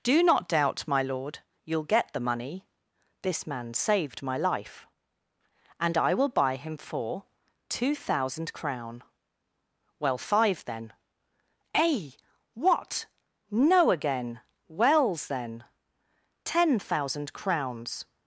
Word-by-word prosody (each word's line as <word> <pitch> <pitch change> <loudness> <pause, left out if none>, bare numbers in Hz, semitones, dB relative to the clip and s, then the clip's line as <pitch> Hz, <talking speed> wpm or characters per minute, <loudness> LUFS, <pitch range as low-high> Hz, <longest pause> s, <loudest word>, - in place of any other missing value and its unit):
do 295 +8 +5
not 330 - +5
doubt, 150 -4 +1
my 140 -2 +2
lord, 135 +2 -5 0.2
You'll 160 -1 -2
get 220 +9 +2
the - - -2
money, 125 +9 -4 0.5
this 185 -3 -2
man 125 -6 -6
saved 160 - +1
my 130 -1 -2
life, - - -3 0.9
And 170 0 +1
I - - +4
will 275 +2 +2
buy 130 - +2
him 155 +4 -8
for 145 - -6 0.4
two 275 +5 0
thousand 155 - -2
crown; 120 -5 -6 1.0
Well, 135 -3 +1
five 205 - +2
then: 115 -2 -8 0.8
eh! 280 - +2 0.4
what! 320 +11 +1 0.4
No 315 - +6
again? 125 -8 -2 0.3
wells 230 - +3
then, 120 -4 -6 0.8
Ten 325 -9 +3
thousand 145 -3 -3
crowns? 135 - -3
155 Hz, 115 wpm, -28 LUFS, 130-215 Hz, 1.0 s, No